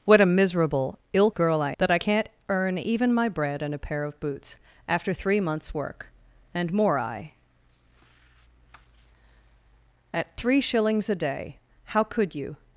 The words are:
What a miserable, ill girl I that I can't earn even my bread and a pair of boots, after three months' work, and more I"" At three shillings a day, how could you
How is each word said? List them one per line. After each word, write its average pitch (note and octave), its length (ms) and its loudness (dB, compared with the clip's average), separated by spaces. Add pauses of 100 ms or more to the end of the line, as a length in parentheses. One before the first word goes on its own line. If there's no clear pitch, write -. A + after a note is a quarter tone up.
What G#3 160 8
a G3+ 40 8
miserable, E3+ 720 2 (140)
ill G3+ 220 4
girl E3 280 2
I C#3 160 -2
that F#3 120 2
I F3 80 4
can't G#3 320 0 (200)
earn F#3 300 -2
even A#3 360 0
my A#3 140 0
bread D3 340 -4
and D3 100 -4
a D3 60 -6
pair D3 260 -6
of D3 140 -8
boots, C#3+ 380 -8 (320)
after F3 260 -2
three G3+ 260 0
months' D#3 320 -4
work, - 380 -8 (420)
and F3 200 -2
more G3 260 2
I"" A#2 340 -6 (2750)
At - 240 -6
three C4 240 2
shillings A3 480 0
a G#3 60 0
day, D3 420 -6 (300)
how G#3+ 160 0
could G#3+ 320 -2
you C#3+ 220 -8 (200)